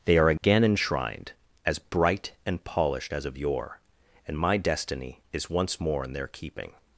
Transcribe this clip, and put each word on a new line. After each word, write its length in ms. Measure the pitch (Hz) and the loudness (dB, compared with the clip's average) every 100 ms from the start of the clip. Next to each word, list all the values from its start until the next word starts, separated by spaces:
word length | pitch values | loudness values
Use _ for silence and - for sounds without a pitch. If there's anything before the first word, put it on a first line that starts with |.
They 120 | - 82 | 6 6
are 120 | 80 | 6
again 340 | 80 101 104 | 4 4 6
enshrined, 680 | 113 101 - 71 58 50 - - _ _ | 6 2 0 -2 -4 -8 -14 -18 _ _
as 140 | - 73 | -4 -4
bright 540 | _ 90 85 101 - _ | _ 2 2 2 -6 _
and 200 | - 90 | -6 -6
polished 500 | - - 76 67 - | -4 0 0 -2 -6
as 140 | 73 | -6
of 120 | 71 65 | -6 -4
yore, 440 | 71 65 60 - _ _ _ _ - | -4 -2 -6 -16 _ _ _ _ -10
and 120 | 76 | -2
my 180 | 85 101 | 0 2
destiny 640 | 87 78 - 67 65 - _ | 0 -2 -4 -8 -8 -14 _
is 160 | 80 - | -8 -2
once 320 | 87 92 - | -2 -2 -2
more 240 | 80 71 | -2 -2
in 80 | 65 | -4
their 140 | 69 67 | -8 -10
keeping. 440 | - 78 - 50 - _ | -10 -12 -12 -14 -16 _